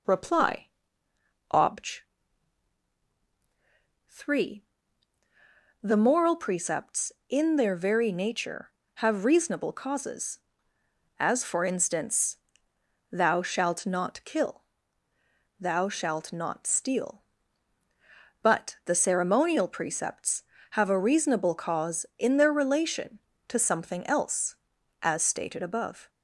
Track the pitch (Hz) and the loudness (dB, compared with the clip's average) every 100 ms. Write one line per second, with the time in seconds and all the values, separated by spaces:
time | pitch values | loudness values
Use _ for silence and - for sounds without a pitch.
0 | - 185 - 339 - - _ _ _ _ | 2 0 2 2 2 0 _ _ _ _
1 | _ _ _ _ _ 156 160 214 - - | _ _ _ _ _ 2 2 0 -14 -14
2 | _ _ _ _ _ _ _ _ _ _ | _ _ _ _ _ _ _ _ _ _
3 | _ _ _ _ _ _ _ _ _ _ | _ _ _ _ _ _ _ _ _ _
4 | _ - - 285 185 208 _ _ _ _ | _ -12 -2 0 0 -6 _ _ _ _
5 | _ _ _ _ _ _ _ _ 202 214 | _ _ _ _ _ _ _ _ 0 4
6 | 233 330 339 330 - 180 - 156 - - | 6 6 4 2 -2 -4 -2 -4 -4 -8
7 | - _ _ 269 320 302 214 180 190 226 | -8 _ _ 0 2 2 2 0 0 2
8 | 233 - 208 226 - - - _ _ - | 0 -2 -4 -4 -8 -10 -16 _ _ -2
9 | 220 202 214 339 320 202 156 - 262 277 | 0 2 4 4 4 -4 -4 -6 -6 -4
10 | - - - - _ _ _ _ _ _ | -6 -8 -10 -10 _ _ _ _ _ _
11 | _ _ 156 247 - 170 180 185 - 165 | _ _ 0 0 -2 -2 0 0 0 -2
12 | - - - - _ _ _ _ _ _ | -2 -2 -2 -6 _ _ _ _ _ _
13 | _ 180 170 175 180 - 175 170 196 180 | _ 0 2 2 0 0 0 0 -4 -4
14 | - - - 320 277 - _ _ _ _ | -4 -8 -8 -4 -4 -6 _ _ _ _
15 | _ _ _ _ _ _ 180 165 196 - | _ _ _ _ _ _ -2 0 -2 -2
16 | 170 156 - 170 170 - - - - 254 | -4 -4 -6 -6 -6 -6 -4 -2 -2 -2
17 | - - _ _ _ _ _ _ _ _ | -4 -12 _ _ _ _ _ _ _ _
18 | _ - - _ 220 - - - - 175 | _ -20 -20 _ 2 2 -2 -12 -2 0
19 | 202 185 180 220 339 311 180 - - - | 2 2 2 2 4 0 -2 -4 -8 -6
20 | - - - - _ _ - - 196 190 | -8 -6 -6 -6 _ _ -6 -2 2 2
21 | 202 311 302 220 180 165 - 165 160 170 | 4 2 2 2 2 0 -2 -2 -2 -6
22 | - - 240 277 302 294 269 285 320 - | -10 -2 2 4 4 4 2 0 0 -4
23 | - 214 _ _ - 233 - 165 170 180 | -8 -14 _ _ -6 -2 0 -2 -4 -8
24 | - 285 - - - - _ _ _ _ | -2 -2 0 -4 -6 -8 _ _ _ _
25 | 165 160 - - - - 175 220 220 - | -2 0 0 -2 -6 -8 -6 -4 -6 -10
26 | - _ | -20 _